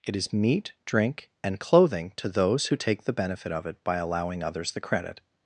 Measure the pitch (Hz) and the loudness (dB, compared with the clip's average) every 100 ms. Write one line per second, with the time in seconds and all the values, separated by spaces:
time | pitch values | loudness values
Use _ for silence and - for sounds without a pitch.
0 | - 98 - 107 110 175 - - - 113 | -4 -4 -2 0 2 0 -4 -16 -2 0
1 | 110 139 - _ 98 95 - 170 180 92 | 0 -4 -16 _ -6 -6 6 6 6 2
2 | 87 - 104 98 92 127 - 139 - 101 | -6 -6 -2 2 2 2 0 -2 0 0
3 | - 120 92 92 87 82 82 - - 90 | -2 -2 -4 -4 -6 -6 -6 -6 -2 -2
4 | 85 85 87 90 80 82 85 - - 92 | 0 -2 -2 -4 -4 -4 -8 -8 -2 -2
5 | 85 - _ _ | -2 -14 _ _